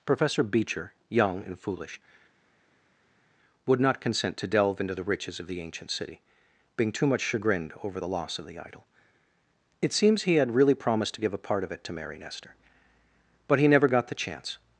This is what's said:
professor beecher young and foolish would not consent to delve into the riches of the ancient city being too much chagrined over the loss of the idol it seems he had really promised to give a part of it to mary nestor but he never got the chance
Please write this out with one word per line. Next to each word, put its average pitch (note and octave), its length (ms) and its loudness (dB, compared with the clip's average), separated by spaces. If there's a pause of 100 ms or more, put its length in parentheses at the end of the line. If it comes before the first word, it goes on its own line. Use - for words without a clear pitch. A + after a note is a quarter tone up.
professor D3 360 2
beecher G#2 520 -2 (160)
young G2+ 360 2
and F#2 140 -10
foolish E2+ 420 -10 (1700)
would B2+ 140 4
not C3+ 200 2
consent G#2+ 380 -2
to G#2 80 -6
delve G2+ 340 2
into F#2+ 140 -4
the F2+ 80 -8
riches F2+ 360 -4
of E2+ 80 -12
the F2 140 -8
ancient - 300 -14
city - 300 -8 (560)
being A2 140 2
too D3 160 0
much B2+ 140 2
chagrined G2 520 -2 (100)
over F#2+ 180 -6
the F2 100 -6
loss E2+ 300 -6
of D#2 80 -14
the E2+ 120 -14
idol - 260 -18 (960)
it E3 120 0
seems G#3+ 300 4
he F3 120 2
had B2+ 200 4
really C#3 200 6
promised A2 400 0
to A2 60 -12
give G2+ 140 0
a F#2+ 40 -8
part G2 260 -2
of E2+ 80 -8
it E2+ 120 -12
to F2+ 80 -10
mary D#2 260 -10
nestor - 360 -16 (920)
but C#3 120 4
he D3 80 6
never C#3+ 220 6
got B2 200 2
the - 60 -8
chance - 460 -10 (180)